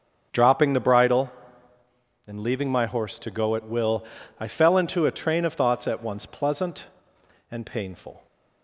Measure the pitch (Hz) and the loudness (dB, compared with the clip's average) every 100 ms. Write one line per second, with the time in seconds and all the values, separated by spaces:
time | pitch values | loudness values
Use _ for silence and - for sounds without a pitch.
0 | _ _ _ - 120 135 143 135 123 123 | _ _ _ 4 4 6 2 2 4 4
1 | 123 123 135 - - - _ _ _ _ | 6 2 0 -10 -20 -20 _ _ _ _
2 | _ _ - 104 107 127 139 127 117 127 | _ _ -12 -4 -2 0 0 0 0 -2
3 | 107 - 117 95 110 113 110 117 110 110 | -4 -6 -8 -2 0 -2 -2 0 0 0
4 | - - - - 110 - 160 185 170 180 | -4 -18 -20 -10 -10 4 4 4 0 0
5 | 151 - - 165 170 - 123 123 - 113 | 0 0 -2 0 -2 0 0 0 -2 -4
6 | 113 101 - - 147 147 180 165 - _ | -6 -8 -10 -4 -2 -2 -4 -6 -18 _
7 | _ _ _ _ _ 117 110 120 95 90 | _ _ _ _ _ -10 -6 -6 -6 -10
8 | - - _ _ _ _ | -16 -20 _ _ _ _